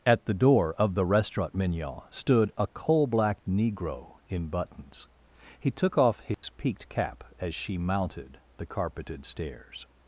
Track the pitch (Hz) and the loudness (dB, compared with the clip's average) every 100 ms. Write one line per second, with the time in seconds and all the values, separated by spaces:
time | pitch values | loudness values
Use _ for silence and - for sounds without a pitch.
0 | 123 117 - 95 131 127 82 82 104 92 | 6 4 2 4 6 6 4 2 0 2
1 | 90 104 110 - 85 95 95 82 73 64 | 4 2 2 -4 -4 0 0 -2 -4 -8
2 | - - - 123 107 - 101 - - 160 | -16 -6 2 4 4 0 -4 -2 0 2
3 | 139 113 107 101 - 95 113 101 85 69 | 2 2 0 -2 -2 0 0 -2 -6 -6
4 | - - _ 92 80 90 85 - - - | -12 -20 _ -6 -4 -4 -6 -10 -18 -20
5 | - _ _ _ - - 139 - 185 - | -20 _ _ _ -20 -6 -6 -2 0 4
6 | 127 107 - 104 - - 135 95 - - | 2 2 -6 -8 -8 -4 -4 -4 -8 -4
7 | 98 - - - 90 - - 92 90 98 | -4 -6 -20 -10 -8 -8 -6 -4 -2 -2
8 | 92 - 67 - _ - - - 85 - | -2 -6 -16 -20 _ -14 -8 -4 -4 -6
9 | 78 73 - - 78 60 - - - _ | -10 -10 -8 -6 -8 -10 -18 -18 -20 _